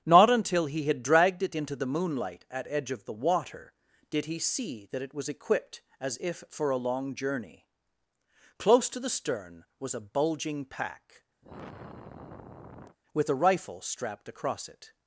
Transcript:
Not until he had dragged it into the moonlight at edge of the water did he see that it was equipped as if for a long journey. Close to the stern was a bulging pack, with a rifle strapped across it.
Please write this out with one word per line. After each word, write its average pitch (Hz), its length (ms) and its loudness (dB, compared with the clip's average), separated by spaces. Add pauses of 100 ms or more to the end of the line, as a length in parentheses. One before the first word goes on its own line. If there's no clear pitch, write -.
Not 180 240 10
until 180 360 2
he 147 180 -4
had 139 200 0
dragged 175 400 6
it 185 100 -4
into 143 220 -4
the 127 100 -2
moonlight 131 640 -2
at 131 180 -8
edge 135 240 -4
of 120 140 -8
the 120 80 -8
water 131 600 -2 (360)
did 147 160 -2
he 160 140 -6
see 127 520 -4
that 131 100 -2
it 135 120 -8
was 147 160 -4
equipped - 520 0 (180)
as 131 200 -4
if 170 300 -6
for 151 200 -2
a 135 80 0
long 127 360 -2
journey. 131 540 -6 (920)
Close 233 320 6
to 247 100 -8
the 240 100 -4
stern 87 560 -6 (140)
was 131 140 -8
a 117 80 -8
bulging 147 640 -2
pack, - 580 -10 (1900)
with 151 140 0
a 147 60 2
rifle 139 460 0
strapped - 480 -8
across 117 400 -6
it. - 240 -20 (140)